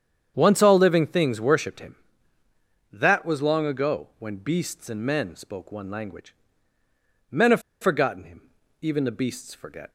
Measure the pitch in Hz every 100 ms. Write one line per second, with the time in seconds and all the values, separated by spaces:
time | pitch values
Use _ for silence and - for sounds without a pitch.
0 | _ _ _ - 175 202 208 190 185 165
1 | 151 180 147 110 117 156 - - - _
2 | _ _ _ _ _ _ _ _ _ 104
3 | 156 196 165 151 147 156 151 131 143 101
4 | 73 _ 110 101 101 175 - - - 107
5 | 120 151 101 78 - 98 - 104 98 104
6 | 107 82 - _ _ _ _ _ _ _
7 | _ _ _ 135 226 120 - _ 190 147
8 | 131 92 87 85 _ _ _ _ 156 147
9 | 131 107 127 - - - - 82 -